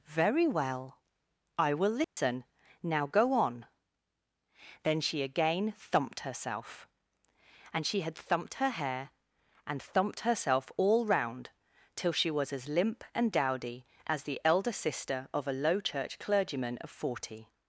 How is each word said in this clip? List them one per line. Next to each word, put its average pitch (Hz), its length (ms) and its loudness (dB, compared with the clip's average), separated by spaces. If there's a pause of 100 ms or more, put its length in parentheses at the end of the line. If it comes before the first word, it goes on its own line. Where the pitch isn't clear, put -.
"Very 202 420 4
well; 131 520 -2 (600)
I 147 160 4
will 190 160 2
listen. 135 540 0 (380)
Now 156 220 0
go 226 280 4
on." 120 340 0 (1160)
Then 160 160 2
she 151 220 -2
again 165 520 0
thumped - 480 0
herself. - 680 -8 (840)
And 156 140 -4
she 165 160 0
had 156 160 -6
thumped - 380 -2
her 269 160 0
hair, 139 400 -4 (560)
and 143 140 -4
thumped - 420 0
herself 147 560 0
all 214 280 4
round 127 440 0 (460)
till 170 180 0
she - 160 0
was 147 240 0
as 131 140 -8
limp 180 360 0 (100)
and 233 160 2
dowdy 127 560 -2 (200)
as 151 180 -2
the 139 200 -4
elder 190 280 4
sister 135 600 -4
of 139 120 -2
a 143 60 0
Low 156 300 0
Church - 360 -4
clergyman 139 600 0
of - 120 -10
forty. 113 600 -8 (180)